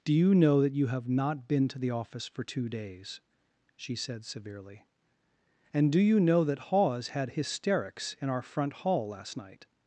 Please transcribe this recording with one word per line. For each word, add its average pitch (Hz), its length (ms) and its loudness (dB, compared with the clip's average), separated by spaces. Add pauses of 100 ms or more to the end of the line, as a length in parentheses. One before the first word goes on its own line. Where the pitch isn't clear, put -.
"Do 151 100 0
you 180 220 6
know 147 260 6
that 139 120 0
you 139 140 0
have 123 220 -6
not 135 380 -2
been 139 220 2
to 135 100 -10
the 123 120 -2
office 117 360 -8
for - 160 -10
two 123 260 -6
days?" 101 520 -12 (560)
she - 200 -8
said 113 280 -10
severely. 101 600 -14 (880)
"And 147 180 4
do 151 100 4
you 208 200 6
know 165 240 6
that 143 260 -4
Hawes 143 380 2
had 135 220 -4
hysterics - 920 -4
in 139 80 -4
our 127 140 -2
front 143 320 -4
hall 156 340 -2
last 101 280 -12
night? 101 320 -16 (180)